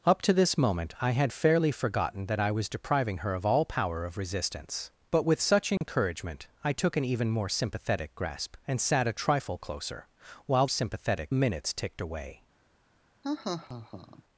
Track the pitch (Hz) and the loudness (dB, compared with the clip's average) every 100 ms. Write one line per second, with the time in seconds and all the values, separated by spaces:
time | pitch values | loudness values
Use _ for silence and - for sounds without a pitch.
0 | - 185 - 185 180 - 123 87 82 - | 4 4 4 4 4 4 2 2 -2 -2
1 | 127 123 139 - 156 165 160 - 120 101 | 0 2 0 2 4 4 2 0 -2 0
2 | 85 98 98 107 104 107 101 - - 143 | -2 -2 -2 0 2 0 -2 -6 0 0
3 | 113 90 104 92 101 131 160 - 95 82 | 0 -2 -2 0 4 4 2 0 -2 -2
4 | 87 92 92 92 - - 71 - - _ | -4 -4 -4 -2 -4 -6 -10 -10 -12 _
5 | _ 165 151 156 - 202 - 196 - - | _ 0 4 2 4 2 2 -2 0 0
6 | 95 82 87 73 - _ 147 139 180 156 | 0 -2 -8 -8 -14 _ -4 0 0 0
7 | 127 120 117 113 98 - 123 - - 95 | -2 0 2 0 0 -2 -2 -4 -2 -2
8 | 78 - 85 71 - - - 127 - 143 | -2 -4 -6 -4 -10 -10 -4 -2 2 2
9 | 117 107 - 139 - 90 - 73 - - | 2 0 0 0 0 -8 -8 -8 -8 -12
10 | - _ - - - 127 135 - 117 - | -16 _ -20 -18 0 2 4 2 -2 -2
11 | - 95 78 131 135 80 - - 92 - | -2 -2 0 0 2 0 -6 -6 -8 -6
12 | 85 80 71 - _ _ _ _ _ _ | -8 -6 -10 -16 _ _ _ _ _ _
13 | _ _ 277 302 208 170 - 123 110 98 | _ _ -8 -6 -4 -6 -8 -16 -14 -18
14 | - - _ | -18 -20 _